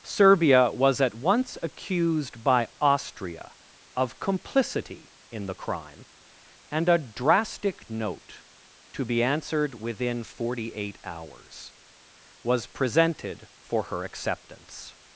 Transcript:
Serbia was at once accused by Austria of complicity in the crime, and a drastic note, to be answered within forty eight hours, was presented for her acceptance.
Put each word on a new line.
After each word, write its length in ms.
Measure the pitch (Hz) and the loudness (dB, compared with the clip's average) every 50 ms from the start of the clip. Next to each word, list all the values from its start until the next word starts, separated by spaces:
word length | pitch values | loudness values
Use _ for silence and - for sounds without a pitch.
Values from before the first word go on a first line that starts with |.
| - | -12
Serbia 680 | - - - 202 190 196 170 170 147 131 127 127 107 | -10 4 6 8 8 8 8 8 6 8 8 6 4
was 280 | 92 120 131 135 131 113 | 2 4 2 2 4 4
at 140 | 135 120 107 | 0 0 0
once 440 | 117 123 165 208 247 254 - - - | -2 0 0 2 2 0 -4 -6 -8
accused 800 | - 160 - - - - 190 175 170 165 160 156 143 - - 117 110 | -8 -8 -8 -10 -6 -4 -2 0 2 2 0 0 -2 -6 -10 -2 2
by 240 | 139 127 123 117 - - - | 4 4 4 2 0 -4 2
Austria 720 | 151 143 143 139 - - - - 101 87 82 78 - - - - - - - - - - - | 2 4 4 2 -2 -10 -12 -8 -8 -8 -8 -10 -14 -18 -20 -20 -20 -20 -20 -20 -20 -8 -2
of 240 | 127 131 120 - - | -2 -2 -2 -4 -6
complicity 920 | - 202 190 180 - - - 269 247 - - 131 104 - 95 80 - - - - - - | -4 -2 -2 -2 -6 0 0 0 0 0 -4 -6 -6 -6 -14 -14 -14 -20 -20 -20 -18 -12
in 160 | 117 107 101 | -8 -6 -6
the 100 | 95 92 | -6 -6
crime, 500 | - - - 98 82 78 73 71 85 117 - - - - - - - - - - - - - | -6 -4 -4 -4 -4 -6 -12 -18 -20 -20 -20 -20 -20 -20 -20 -20 -20 -20 -20 -20 -20 -12 -6
and 180 | 151 156 165 175 | -4 0 2 2
a 80 | 170 | 2
drastic 920 | 170 143 117 107 - 127 143 170 202 220 - - - - 202 - - - - | 2 0 -6 -8 -2 4 4 4 4 4 -2 -10 -4 -4 -4 -4 -6 -12 -8
note, 540 | 113 110 110 101 82 - - - - - - - - - - - - - - - - | -6 -4 -4 -4 -6 -8 -12 -20 -20 -20 -20 -20 -20 -20 -20 -20 -20 -20 -20 -12 -8
to 120 | - 131 | -6 -4
be 160 | 110 120 117 | 0 0 2
answered 540 | 117 127 143 165 - - 160 151 147 143 127 | 2 2 0 -2 -4 -4 -2 -2 -2 -2 -4
within 480 | 98 107 117 110 101 123 123 120 120 113 | -8 -8 -8 -4 -4 -4 -2 -2 -4 -8
forty 500 | - - - 117 117 123 120 110 110 - | -10 -8 -6 -4 -4 -4 -4 -6 -8 -6
eight 240 | 104 104 104 98 - - | -6 -8 -8 -8 -12 -12
hours, 720 | 95 85 82 82 76 65 58 - - - - - - - - - - - - - - - - - - - - | -12 -10 -10 -12 -14 -16 -20 -20 -20 -18 -18 -18 -18 -20 -20 -20 -20 -20 -20 -20 -20 -20 -20 -20 -20 -20 -6
was 260 | - 117 123 123 - | 0 0 0 0 -2
presented 800 | - - - 135 123 107 156 165 165 160 - - 101 87 - - - - - | -8 -4 -2 -2 2 4 4 4 4 2 -4 -8 -10 -10 -10 -16 -20 -20 -20
for 240 | - - 117 110 101 | -8 -4 -2 -2 -2
her 200 | - 98 87 90 | -2 -4 -6 -6
acceptance. 920 | 95 - - - 110 90 - - - 80 - - - - - - - - - - - - | -6 -10 -6 -4 -4 -4 -4 -8 -20 -20 -20 -18 -18 -18 -18 -18 -18 -20 -20 -20 -20 -20